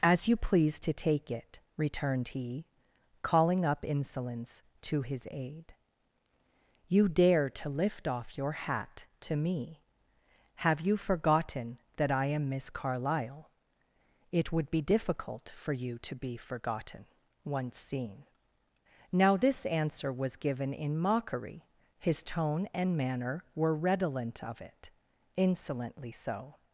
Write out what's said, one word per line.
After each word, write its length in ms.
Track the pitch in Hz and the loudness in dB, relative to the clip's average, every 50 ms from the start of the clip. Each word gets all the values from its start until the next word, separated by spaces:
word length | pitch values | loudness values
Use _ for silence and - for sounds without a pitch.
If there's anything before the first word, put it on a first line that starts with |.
| - | 6
"As 240 | 170 180 175 - | 6 4 6 4
you 80 | 226 233 | 2 2
please 440 | - - - 214 175 156 151 151 - | 2 4 4 6 6 6 4 2 0
to 140 | - - 151 | -2 -2 -2
take 360 | - - 165 151 147 - - | 0 2 2 2 2 0 -6
it," 300 | 120 117 - _ - - _ _ _ | -8 -8 -8 _ -20 -20 _ _ _
returned 520 | - 156 143 - - - 139 135 127 120 | -2 -2 -2 -2 -2 -2 0 0 0 -2
he, 380 | - - 139 123 120 123 135 - _ _ _ _ _ _ _ _ _ _ _ | -2 -4 -6 -6 -4 -6 -8 -10 _ _ _ _ _ _ _ _ _ _ _
calling 440 | - - - 160 160 170 180 185 175 | -2 4 6 6 6 6 4 4 4
up 180 | 147 151 - - | 2 2 0 -2
insolence 800 | - 147 143 135 - - 139 123 123 120 117 117 - - - _ _ _ _ | -2 0 0 -2 -2 -4 -6 -4 -4 -6 -6 -8 -8 -12 -14 _ _ _ _
to 200 | - - 156 147 | -6 -2 -2 -2
his 260 | 131 120 139 127 - - | 0 -2 -6 -6 -6 -8
aid. 440 | - 143 127 123 147 165 160 - - _ _ _ _ _ _ _ _ _ _ _ _ _ _ _ _ _ _ _ _ _ _ | -8 -8 -8 -8 -10 -14 -16 -18 -20 _ _ _ _ _ _ _ _ _ _ _ _ _ _ _ _ _ _ _ _ _ _
"You 220 | _ 175 196 214 196 | _ 4 4 4 6
dare 400 | 151 180 175 180 180 156 143 135 | 6 6 6 8 6 6 4 0
to 200 | _ - - 151 | _ -6 -6 -4
lift 380 | 139 143 180 208 - - - | -2 0 0 0 -2 -4 -6
off 300 | 151 127 120 113 - - | -4 -4 -4 -6 -10 -8
your 160 | - 135 147 151 | -4 -4 -4 -4
hat 540 | - - - 135 110 - - _ - - _ _ _ | -6 -4 -4 -4 -4 -4 -8 _ -18 -18 _ _ _
to 140 | - - 160 | -6 -4 -2
me! 460 | 147 151 170 185 151 - 160 160 _ _ _ _ _ _ _ _ _ _ _ _ _ _ _ _ | 0 0 0 -2 -2 -4 -8 -12 _ _ _ _ _ _ _ _ _ _ _ _ _ _ _ _
Have 240 | - - 165 156 151 | 0 2 2 2 2
you 160 | 160 190 208 | 2 0 0
forgotten 840 | 208 - - 190 160 - 160 151 160 165 - - 135 117 117 120 - _ _ _ | 0 0 -2 -2 2 4 4 4 4 2 -2 -6 -6 -8 -8 -12 -14 _ _ _
that 140 | - 151 135 | 0 2 2
I 140 | 135 131 139 | 2 2 2
am 220 | 143 147 151 147 | 0 0 0 0
Miss 220 | 135 135 135 - - | 0 -2 -4 -6 -8
Carlyle?" 800 | - - - 135 127 123 123 139 160 156 120 117 135 156 156 _ _ _ _ _ _ _ _ _ _ _ _ _ _ _ _ _ | -10 -4 -2 -2 -2 0 0 0 0 0 -2 -4 -10 -16 -20 _ _ _ _ _ _ _ _ _ _ _ _ _ _ _ _ _
"It 220 | - 170 156 - 165 | 0 0 0 2 0
would 180 | 165 151 - | 0 0 2
be 80 | - 160 | 0 0
difficult 720 | 147 - 196 220 - - 165 - - - 117 117 _ - - | 4 4 2 2 4 0 -2 -2 -4 -8 -10 -10 _ -18 -20
for 200 | - - - 143 | -8 -4 -2 -2
you 240 | 123 123 123 120 | -2 -2 -6 -6
to 180 | 120 - - 139 | -6 -8 -10 -8
be 220 | 123 - 127 120 | -6 -6 -6 -6
forgotten, 680 | 113 - - 131 117 - 120 110 107 - - - 107 98 _ _ _ _ _ _ _ _ | -8 -8 -8 -8 -4 -2 -4 -4 -4 -6 -10 -14 -16 -18 _ _ _ _ _ _ _ _
once 340 | 147 143 135 127 123 - | -4 -4 -2 -2 -4 -6
seen." 460 | - - - - 135 123 107 98 - - _ _ _ _ _ _ _ _ _ _ _ _ _ _ _ - _ | -8 -6 -6 -4 -4 -4 -6 -10 -16 -20 _ _ _ _ _ _ _ _ _ _ _ _ _ _ _ -10 _
Now 240 | - 180 190 196 196 | 4 6 6 6 6
this 300 | 185 247 269 269 - - | 6 4 4 4 2 -4
answer 480 | - 165 160 156 151 - - - 139 131 | -2 0 0 0 0 -2 -2 -4 -4 -2
was 240 | 123 135 131 - | -2 -2 -2 -2
given 340 | - - 147 135 127 139 135 | -2 -2 -2 0 0 -2 -4
in 260 | 139 - 156 147 147 | -4 -4 -4 -2 0
mockery; 680 | 160 170 190 220 233 226 - - 123 113 - - 165 _ _ _ _ _ _ _ _ | 0 2 2 2 0 0 -4 -6 -6 -6 -8 -12 -14 _ _ _ _ _ _ _ _
his 240 | - 180 151 - - | 0 0 0 0 -4
tone 460 | - - 170 160 151 147 165 196 - - | -6 -4 -2 0 0 0 -2 -2 -4 -4
and 220 | - 180 185 175 | -2 0 0 2
manner 480 | 156 131 127 131 123 123 123 139 175 - _ _ | 0 0 0 -2 -2 -2 -4 -6 -6 -10 _ _
were 220 | 156 156 160 160 | 0 0 2 2
redolent 680 | 151 165 180 190 190 190 160 131 131 117 117 - - | 2 2 2 2 2 0 -2 -2 -2 -4 -4 -6 -8
of 200 | - 113 - - | -10 -10 -10 -12
it, 300 | 92 - _ _ - - _ _ _ _ _ _ _ _ _ | -14 -18 _ _ -20 -20 _ _ _ _ _ _ _ _ _
insolently 800 | - 190 185 180 - - - 139 120 120 120 - - 139 120 117 | 2 2 2 2 0 -2 -6 -6 -4 -6 -8 -10 -10 -12 -12 -12
so. 420 | - - 131 113 98 123 143 143 _ _ _ | -8 -6 -6 -6 -6 -10 -14 -18 _ _ _